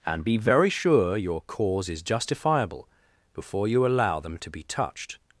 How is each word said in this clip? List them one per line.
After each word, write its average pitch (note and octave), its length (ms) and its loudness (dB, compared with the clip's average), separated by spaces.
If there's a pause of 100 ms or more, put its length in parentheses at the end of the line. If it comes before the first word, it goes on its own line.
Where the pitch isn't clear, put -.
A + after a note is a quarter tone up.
And D#2+ 180 -2
be A2+ 140 2
very B2+ 320 4
sure A2+ 480 4
your F2 240 -4
"cause" F#2+ 480 -2
is E2 120 -6
"justifiable" A#2+ 880 -2 (460)
before - 340 -4
you B2 180 4
allow A#2 340 2
them D#2+ 200 -8
to - 100 -14
be D2+ 140 -12
touched. - 560 -6 (200)